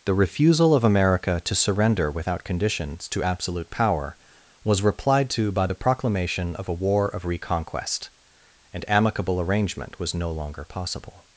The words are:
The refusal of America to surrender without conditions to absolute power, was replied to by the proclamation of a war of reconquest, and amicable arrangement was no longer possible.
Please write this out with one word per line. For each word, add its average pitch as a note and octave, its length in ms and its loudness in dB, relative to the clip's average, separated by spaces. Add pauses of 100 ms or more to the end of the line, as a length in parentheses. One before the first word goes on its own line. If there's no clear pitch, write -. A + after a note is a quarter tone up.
The F#2+ 100 2
refusal D#3 580 4
of B2 100 4
America F#2+ 600 4
to - 100 -4
surrender G2+ 560 2
without E2 340 -4
conditions E2+ 640 -4
to - 140 -2
absolute F2 480 -4
power, D#2+ 460 -2 (480)
was G2+ 180 2
replied C3+ 500 2
to G#2 200 0
by F#2+ 160 0
the F#2 80 -2
proclamation F#2 840 -2
of - 120 -8
a F#2 40 -4
war G2 360 0
of F2 160 -6
reconquest, E2+ 880 -4 (600)
and F2+ 160 -8
amicable G#2 520 2
arrangement F#2 580 -2
was E2+ 160 -4
no E2+ 160 -2
longer D2+ 340 -6
possible. - 600 -10 (120)